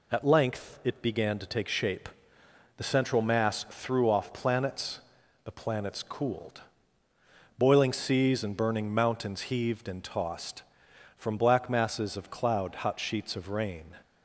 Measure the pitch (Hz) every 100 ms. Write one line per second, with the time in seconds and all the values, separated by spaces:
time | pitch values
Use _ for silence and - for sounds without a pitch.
0 | _ 117 143 156 127 - - - 131 -
1 | 117 107 107 104 98 120 101 - 107 92
2 | - - _ _ - - _ - - 135
3 | 127 120 113 117 107 - - - - 127
4 | 117 101 - - 131 127 135 - - -
5 | - _ _ _ - - - 107 101 -
6 | - - 139 90 - - - _ _ _
7 | _ _ _ - - - 127 143 131 -
8 | - 131 131 123 104 98 113 110 107 107
9 | 117 113 107 98 - 127 117 107 - 92
10 | - 107 85 82 - - - _ _ -
11 | - _ 113 107 117 127 123 120 117 -
12 | 104 98 - - 120 107 92 - 110 -
13 | - 110 - 101 90 104 107 85 78 -
14 | _ _